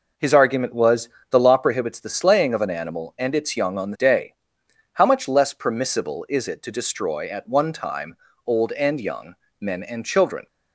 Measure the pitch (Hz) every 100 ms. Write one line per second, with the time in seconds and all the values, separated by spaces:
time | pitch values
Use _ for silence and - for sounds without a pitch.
0 | _ _ 143 143 131 131 123 120 117 120
1 | - _ _ 127 123 131 139 120 117 -
2 | 107 - 185 208 143 110 101 82 82 82
3 | 80 - 127 151 151 120 95 98 98 101
4 | 131 110 - _ _ _ _ _ _ -
5 | 202 262 - 135 135 - 123 113 131 117
6 | 76 73 - 139 104 80 - 113 - -
7 | 92 76 82 98 - 135 160 160 80 71
8 | 76 - _ _ - 113 113 120 143 147
9 | 92 58 71 - _ _ 101 90 92 117
10 | 113 196 175 73 - _ _